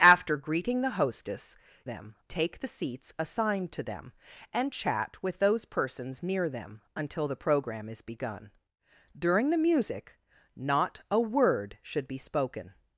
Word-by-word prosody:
After 175 -3 +10
greeting 165 - -1
the 265 0 +1
hostess, 125 - -1 0.3
them 105 +1 -11
take 165 -1 -1
the 265 - -5
seats 135 - -2
assigned 195 +1 +1
to - - -2
them, - - -9 0.4
and 265 +3 0
chat - - -1
with 185 -1 -3
those 210 +3 +4
persons 130 +1 -2
near 185 -2 0
them 110 -5 -10 0.2
until 155 0 -2
the 135 -2 -4
program 120 -8 0
is 110 0 -3
begun. 105 -2 -8 0.7
During 195 - +3
the 335 - +3
music 320 -8 +2 0.4
not 140 +2 +1
a 215 +3 +5
word 220 - +2
should 145 -4 -3
be 135 - -7
spoken. 130 - -2
155 Hz, 150 wpm, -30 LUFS, 125-205 Hz, 0.7 s, After